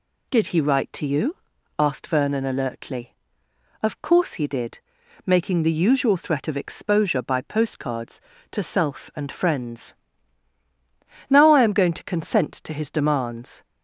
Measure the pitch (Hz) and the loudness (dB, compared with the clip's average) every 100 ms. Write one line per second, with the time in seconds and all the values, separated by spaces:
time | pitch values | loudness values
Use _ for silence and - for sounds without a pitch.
0 | _ _ _ 240 190 170 143 139 - - | _ _ _ 0 2 0 2 0 -2 -6
1 | 143 143 233 - _ _ _ - 147 139 | -2 0 0 -4 _ _ _ 0 0 0
2 | - 156 143 139 135 131 135 - - 127 | -2 0 2 0 -2 -2 -4 -6 -10 -10
3 | 120 _ _ _ _ _ _ _ 214 - | -10 _ _ _ _ _ _ _ -4 -4
4 | - 349 349 - 143 131 117 - _ _ | 2 4 4 -4 -4 -2 -6 -10 _ _
5 | _ - - 180 175 180 160 156 190 262 | _ -12 0 0 2 0 0 2 2 2
6 | 247 185 - 147 - 139 - - - 208 | 2 0 -2 -4 -2 -6 -8 -10 0 0
7 | 196 131 123 127 - 220 226 - 139 117 | 2 -2 -2 -4 -2 -2 -2 -4 -6 -6
8 | 117 - _ _ _ - - 202 151 - | -8 -14 _ _ _ -6 -2 0 0 -4
9 | - - 143 - 180 143 120 117 - _ | -12 -8 -8 -2 0 0 -4 -10 -14 _
10 | _ _ _ _ _ _ _ _ _ _ | _ _ _ _ _ _ _ _ _ _
11 | _ - - 277 311 294 226 196 180 160 | _ -20 4 6 8 6 4 4 2 0
12 | - 170 - 220 156 - - 147 151 151 | -4 -4 0 0 0 -6 -10 -6 -4 0
13 | 147 147 120 117 120 - _ _ | 2 0 -2 -8 -12 -16 _ _